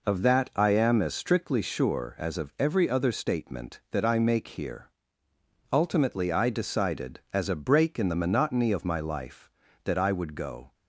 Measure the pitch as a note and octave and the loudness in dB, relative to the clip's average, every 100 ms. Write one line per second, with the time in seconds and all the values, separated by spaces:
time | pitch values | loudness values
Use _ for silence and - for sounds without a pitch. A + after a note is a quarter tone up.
0 | - F#2+ A2+ C3 B2+ - G#2 G#2 A2+ A#2 | -2 2 2 2 0 0 4 4 4 2
1 | D#2+ - - F3 - B2 - - B2 C#2 | 0 -4 0 0 2 -2 -2 -2 0 0
2 | A#1+ - E2 D#2+ C#2+ - C#3+ F#3 E3 B2+ | -6 -6 -6 -4 -8 -2 0 2 2 2
3 | B2+ G#2+ - E2+ - B1 A#1 - _ G#2 | 0 -2 -4 -4 -4 -10 -10 -14 _ 0
4 | A2 A#2 A2+ A#2 - - C#2 A#1 - _ | 2 2 2 2 -2 -8 -8 -8 -16 _
5 | _ _ _ _ _ _ _ C3+ F3 D#3+ | _ _ _ _ _ _ _ 0 2 2
6 | C3 F#2 F2+ E2+ A#2+ A2+ G#2 - F#2+ C#2+ | 2 0 0 2 0 -2 -2 0 0 -2
7 | C2 - _ G2 F#2 E2 D2 D3 E3 - | -8 -12 _ -2 -2 -4 2 4 4 0
8 | G2 E2+ E2+ A2 D3+ B2 A#2 F#2+ F2 E2 | 0 2 2 2 0 0 0 0 -2 -4
9 | D#2 D2 C2 - - _ _ _ - F2 | -4 -6 -8 -16 -20 _ _ _ -4 0
10 | F#2+ F#2 E2 D2+ C#2+ B1 C2 _ | 0 0 -4 -6 -8 -8 -16 _